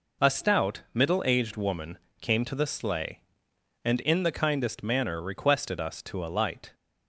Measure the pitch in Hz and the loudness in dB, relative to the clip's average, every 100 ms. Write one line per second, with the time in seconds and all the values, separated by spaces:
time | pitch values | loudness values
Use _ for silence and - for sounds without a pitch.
0 | _ _ 139 - - 190 101 - - 113 | _ _ 2 4 2 2 2 -2 -6 2
1 | 143 185 131 123 113 107 98 87 80 90 | 2 4 2 2 0 0 -2 -2 -6 -12
2 | _ _ - 113 120 135 147 - 110 82 | _ _ 0 2 2 -2 -2 -2 -2 -2
3 | 80 - _ _ _ _ _ _ 120 120 | -4 -10 _ _ _ _ _ _ 0 0
4 | - 175 175 - 156 147 120 - 107 127 | 2 2 0 0 0 0 -2 -4 -2 0
5 | 113 82 90 98 143 143 - 82 82 - | 0 -2 -6 0 2 2 0 -4 -4 -6
6 | - 95 82 90 104 - - _ _ _ | -8 -6 -4 -2 -2 -4 -18 _ _ _